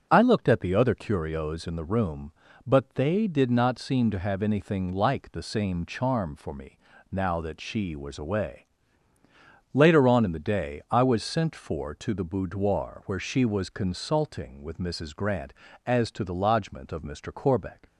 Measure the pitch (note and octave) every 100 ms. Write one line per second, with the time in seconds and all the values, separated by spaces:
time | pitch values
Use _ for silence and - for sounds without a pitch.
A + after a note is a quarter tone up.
0 | _ F3 B3 G#3 - A2+ F2 F#2+ A#2+ F#2+
1 | - G2 D#2+ D#2+ D2+ E2 - E2 D#2+ A2+
2 | G2 D2 D2 _ _ - - C3 - -
3 | C3+ F#3+ A3 C#3+ B2+ A#2+ B2 B2 - C3
4 | A#2 F#2+ G2+ G2 G#2 G#2 - G2 F2+ F#2
5 | A2 C3 - E2+ - A2+ G2+ F2 E2+ -
6 | B2+ B2 F2 D2 - C#2+ C2+ _ _ -
7 | _ F#2+ F#2+ E2+ E2 D#2 - A2+ F#2+ D2
8 | C#2+ - D2+ G#2 E2 - _ _ _ _
9 | _ _ _ _ - _ _ B2 D#3+ D#3+
10 | B2+ A#2+ G#2 E2 D#2 G2+ D2 D2 _ A#2
11 | C3 A2+ - E3 D#3+ - - D#2+ C#2 D#2
12 | - G2 E2+ G2 F#2 F#2+ G2+ F2 B1 A#1
13 | - F#2+ - C3+ B2 G2+ F#2 - F#2 F2+
14 | - D#3 D3+ - C2+ C2+ D2 - F2 -
15 | D#2+ - G2+ F#2 C#2 - - - - B2
16 | A2+ - F#2 F2+ G2+ A2+ - C#2+ C#2 E2
17 | C#2+ D2 - - - B2 - - _